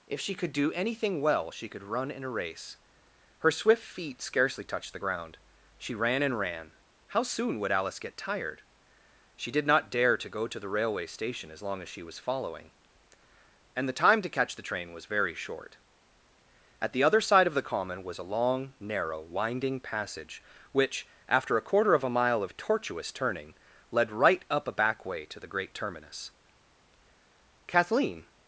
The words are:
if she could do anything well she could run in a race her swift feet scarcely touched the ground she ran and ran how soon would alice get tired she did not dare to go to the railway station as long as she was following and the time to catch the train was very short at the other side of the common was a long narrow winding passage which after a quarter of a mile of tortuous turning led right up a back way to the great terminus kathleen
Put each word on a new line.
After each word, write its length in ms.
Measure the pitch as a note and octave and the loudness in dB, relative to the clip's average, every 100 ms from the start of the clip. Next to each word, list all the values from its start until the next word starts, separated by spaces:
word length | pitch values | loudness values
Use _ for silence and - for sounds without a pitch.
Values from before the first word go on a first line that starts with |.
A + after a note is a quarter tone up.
| _ | _
if 120 | F#3+ | -6
she 160 | - | -4
could 180 | F#3+ E3+ | -4 -2
do 180 | C#3+ D3 | 0 0
anything 480 | E3+ G#3+ A3+ G#3 E3+ | 0 -4 -2 -2 2
well 300 | D3+ A#2 E2 | 2 2 0
she 180 | - A2+ | -8 -10
could 140 | G2+ | -10
run 280 | G2 A#2 C3+ | -4 -4 -4
in 120 | C3 | -6
a 60 | C3 | -4
race 480 | A2+ E2+ - - - _ _ _ _ _ _ | -4 -4 -8 -16 -18 _ _ _ _ _ _
her 120 | D#3+ | 2
swift 320 | - G#3+ A3+ | 4 4 4
feet 380 | - - D#3+ B2+ | 2 -8 -8 -8
scarcely 420 | - C3 C3 - | -2 4 4 2
touched 300 | - F#2 - | -6 -6 -6
the 60 | F2+ | -4
ground 420 | F#2+ F2+ E2 - _ _ _ _ | -2 -2 -6 -14 _ _ _ _
she 180 | - | -8
ran 280 | A2 A#2 C3 | 0 2 2
and 160 | C#3+ A#2 | 0 0
ran 340 | F#2 E2 D#2 _ _ _ _ | -2 -4 -12 _ _ _ _
how 140 | - | -2
soon 360 | B3+ - A#3+ A#2+ | -2 -2 -2 0
would 120 | G2 | 2
alice 280 | F#2+ F#2+ - | 2 2 -4
get 180 | G2+ - | -12 -10
tired 460 | - G3+ E2+ D2 _ _ _ _ _ _ _ | -6 -4 -6 -10 _ _ _ _ _ _ _
she 160 | - - | -12 -2
did 160 | C3+ D3 | 0 4
not 240 | D3+ G#2+ | 2 2
dare 260 | B2 B2 A2 | 2 2 2
to 120 | G2+ | -2
go 180 | G#2+ A2+ | -4 -4
to 120 | A2+ | -6
the 100 | G2 | -4
railway 380 | G#2 A2+ G2+ E2+ | 0 0 -2 -6
station 440 | - A2+ B2 D#2+ | -6 -6 -6 -12
as 120 | D#2+ | -10
long 180 | G2+ F#2+ | -6 -6
as 80 | F2 | -8
she 140 | - | -12
was 160 | E2+ - | -12 -8
following 520 | - C3 F#2+ D#2 D#2+ _ _ _ _ - _ _ _ _ _ | -4 -4 -4 -8 -14 _ _ _ _ -20 _ _ _ _ _
and 120 | - C3 | -4 -2
the 60 | |
time 280 | B2+ F3 A3 | 4 6 6
to 60 | F3+ | 2
catch 280 | C#3 B2 - | 0 -2 -2
the 60 | |
train 300 | - F#2 F2 | -6 -6 -6
was 120 | E2+ | -10
very 300 | - G#2+ F#2 | -4 0 0
short 420 | D#2+ - D#2+ - - _ _ _ _ _ _ _ _ _ _ | -2 -8 -10 -12 -20 _ _ _ _ _ _ _ _ _ _
at 120 | A2+ | -2
the 100 | B2+ | 4
other 180 | C#3+ G#3+ | 4 4
side 260 | - G3 F3 | 6 6 6
of 80 | |
the 80 | C#3 | 2
common 400 | - G#2+ F#2+ F2+ | 0 -2 -2 -6
was 160 | F#2 F2 | -8 -8
a 40 | |
long 520 | F2+ G#2+ B2 C3 C3+ - | -4 2 2 2 -4 -10
narrow 420 | G#2 G#2 E2 D#2 | -4 -2 -2 -4
winding 600 | E2 F2+ A2 B2 C3+ C3 | -6 -2 -2 -2 -2 -4
passage 640 | - G#2+ G2+ - D2+ - - - - | -4 -6 -6 -8 -12 -16 -18 -20 -2
which 360 | C3+ C3+ - - - - | 2 2 0 -12 -20 2
after 300 | C3 - A2+ | 2 4 0
a 60 | |
quarter 300 | - G3+ G#3+ | 4 4 6
of 100 | D#3 | 4
a 60 | B2+ | 4
mile 340 | A#2+ B2 A#2 | 2 4 2
of 140 | F#2+ - | 0 -6
tortuous 560 | - G#3+ - E2+ - | -2 -2 0 -6 -8
turning 420 | - B2+ F2 D2+ - - - _ | -2 -2 -2 -10 -20 -20 -20 _
led 200 | A#2 A2+ | 2 2
right 340 | G#2+ D3+ F#3 - | 6 4 4 0
up 160 | D3 - | -2 -2
a 60 | |
back 320 | G#2+ G#2+ A2 | 2 2 2
way 200 | F#2+ F2 D2+ | -6 -6 -8
to 120 | - | -14
the 80 | E2+ | -6
great 260 | F#2+ F#2+ | -6 -6
terminus 580 | - G#2+ D#2+ D2+ - - _ _ _ _ _ _ _ _ _ _ _ _ _ - | -6 -8 -8 -14 -14 -14 _ _ _ _ _ _ _ _ _ _ _ _ _ 2
kathleen 640 | F3 F3 A#3 F3+ E2+ - _ | 2 4 2 2 -4 -16 _